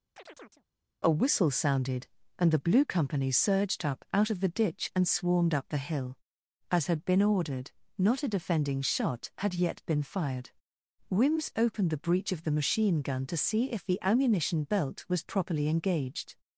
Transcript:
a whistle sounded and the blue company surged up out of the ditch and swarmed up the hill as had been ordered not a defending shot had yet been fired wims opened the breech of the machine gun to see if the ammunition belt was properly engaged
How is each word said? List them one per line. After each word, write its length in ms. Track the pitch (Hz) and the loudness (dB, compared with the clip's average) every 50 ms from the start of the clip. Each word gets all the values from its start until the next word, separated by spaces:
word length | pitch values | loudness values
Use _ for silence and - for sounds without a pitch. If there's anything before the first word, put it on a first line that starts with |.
| _ _ _ - - - 349 - - 220 _ _ _ _ _ _ _ _ _ _ - | _ _ _ -20 -20 -20 -18 -18 -20 -20 _ _ _ _ _ _ _ _ _ _ 0
a 40 | 175 | 0
whistle 420 | 156 156 220 285 - - - 143 | 2 2 2 0 2 2 0 0
sounded 560 | 135 - - 143 139 135 131 131 127 127 - _ _ - - - _ - | 0 0 0 0 0 0 0 -2 -4 -6 -6 _ _ -20 -20 -20 _ 0
and 100 | 175 170 | 2 2
the 220 | 147 147 _ 165 | 2 2 _ 2
blue 140 | 185 262 294 | 4 4 2
company 440 | - - 175 151 131 - 139 135 131 | 2 0 0 0 0 0 -2 -2 0
surged 540 | 127 - - 208 196 196 202 190 - - - | 0 0 2 2 2 2 0 -2 -4 -4 -2
up 220 | 147 131 - - _ - | -4 -4 -4 -6 _ 2
out 160 | 196 214 - | 2 2 2
of 100 | 214 175 | 0 -2
the 80 | 185 | -2
ditch 420 | 180 - - 220 175 - - - - _ | -2 0 0 0 0 -2 -6 -10 -4 _
and 100 | 185 185 | 0 0
swarmed 480 | - - - - 175 175 175 175 165 156 | 0 0 -2 0 2 2 2 2 2 0
up 140 | 143 - | 0 -2
the 180 | _ - 143 135 | _ -6 -6 -4
hill 320 | - 165 139 127 127 131 _ _ _ _ _ _ _ _ _ _ _ | -2 -4 -4 -4 -6 -10 _ _ _ _ _ _ _ _ _ _ _
as 160 | 180 175 - | 0 0 2
had 160 | - 170 151 - | 0 -2 0 0
been 180 | - 185 190 | 2 2 4
ordered 500 | 202 208 214 190 160 151 135 127 131 - _ - - _ _ | 4 2 2 0 0 -2 -4 -6 -6 -10 _ -20 -20 _ _
not 260 | - 185 202 254 - - | 0 2 2 2 2 -2
a 40 | |
defending 520 | 226 208 180 - - 170 156 147 139 135 135 | -2 -2 -4 -2 0 0 0 2 0 -2 -2
shot 500 | 139 - - - 240 165 123 - - - _ - | -2 -4 -2 -2 -2 -2 -2 -4 -8 -16 _ -4
had 140 | - 202 175 | -4 -2 0
yet 280 | 175 180 170 - - _ | 0 0 0 -2 -6 _
been 160 | - 156 147 | 0 0 0
fired 500 | 143 - - 190 160 139 131 127 127 - _ _ _ _ _ _ _ _ _ _ - - | 0 -2 -2 -2 -2 -2 -2 -4 -8 -10 _ _ _ _ _ _ _ _ _ _ -8 -2
wims 420 | 185 190 247 285 320 311 - - _ | 2 2 4 2 2 0 -2 -4 _
opened 320 | - 233 233 - - 190 165 | 0 0 0 2 0 0 0
the 140 | 156 147 - | 0 -2 0
breech 280 | 165 175 185 190 - | 0 0 0 0 -4
of 120 | 185 156 - | -6 -4 -2
the 80 | 160 | 0
machine 500 | 147 151 143 - - 220 220 208 170 151 | 0 0 0 0 0 0 2 2 2 2
gun 240 | 135 - 131 131 135 | 0 -2 -2 -2 -2
to 100 | - 175 | -4 -4
see 340 | 160 - - - 220 247 262 | -4 -2 -2 0 0 0 0
if 160 | 254 196 - | -4 -6 -2
the 140 | - 180 - | -2 -2 0
ammunition 600 | - 185 220 254 277 247 214 175 - - 175 156 147 | 2 2 2 2 4 2 2 0 0 0 -2 -2 0
belt 400 | - 214 196 151 135 - - - _ | 0 0 0 0 -2 -4 -10 -4 _
was 140 | 180 - - | -4 -4 -4
properly 440 | - - 196 170 - 160 147 147 | -2 -2 -2 -2 0 -2 0 0
engaged 680 | 151 156 165 - 190 180 156 135 127 - - - - - _ _ _ _ | 0 0 0 0 0 0 0 -2 -4 -6 -10 -12 -12 -20 _ _ _ _